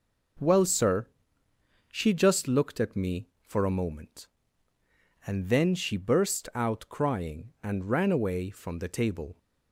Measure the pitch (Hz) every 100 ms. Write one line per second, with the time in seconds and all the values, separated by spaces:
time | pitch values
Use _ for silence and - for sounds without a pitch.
0 | _ _ _ - 147 190 185 - 110 92
1 | 113 _ _ _ _ _ _ _ _ -
2 | 220 175 190 185 - 127 143 - 110 104
3 | 92 87 - _ _ 107 98 92 87 76
4 | - - - _ _ _ _ _ _ _
5 | _ _ - 98 92 123 175 180 - 98
6 | 98 147 196 - - 120 117 107 - -
7 | 147 110 82 78 113 _ 104 101 95 131
8 | 196 165 101 90 92 - - 85 90 -
9 | 113 90 73 - _ _ _